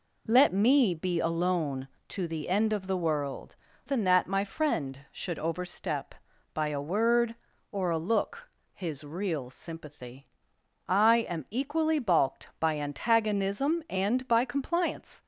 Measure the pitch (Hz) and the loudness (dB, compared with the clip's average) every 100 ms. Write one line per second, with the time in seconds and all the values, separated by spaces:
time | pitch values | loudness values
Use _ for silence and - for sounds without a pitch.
0 | _ _ - 233 285 196 220 285 220 165 | _ _ 2 4 6 4 4 4 4 2
1 | 185 170 165 165 180 180 151 131 131 _ | 0 0 0 0 2 0 0 -4 -8 _
2 | _ - 170 160 147 196 220 208 185 185 | _ -6 -4 -4 -2 0 0 -2 -2 -2
3 | 165 151 139 120 - - _ _ - 262 | 0 0 -2 -6 -12 -20 _ _ -4 0
4 | 190 180 - 196 202 - 311 196 135 135 | 4 4 4 -2 -2 -2 0 0 -2 -8
5 | - - - 160 165 165 180 - 180 147 | -14 -10 -6 -2 -2 -2 -6 -6 -4 -4
6 | - - _ _ _ - 151 143 147 202 | -6 -20 _ _ _ -4 -2 -2 -2 0
7 | 233 240 233 226 _ _ _ 202 180 165 | 2 2 0 -4 _ _ _ -2 0 0
8 | 175 220 - - - _ _ _ 175 143 | 2 2 0 -10 -18 _ _ _ -6 -6
9 | 147 165 202 156 123 - - 160 151 - | -8 -4 -2 -2 -4 -12 -10 -8 -10 -10
10 | 123 131 _ _ _ _ _ _ - 190 | -12 -12 _ _ _ _ _ _ -2 4
11 | 220 233 - 165 - 226 269 320 311 311 | 4 4 2 -6 -4 -4 -2 0 2 0
12 | 220 165 135 _ - _ 160 151 143 143 | 4 4 4 _ -20 _ -2 0 -4 -4
13 | 240 226 214 202 196 202 285 339 - 190 | 2 2 2 0 0 0 0 -2 -2 -2
14 | 196 247 254 233 254 277 - 339 330 143 | 0 -2 2 0 2 -4 -2 0 0 -4
15 | - - | -12 -20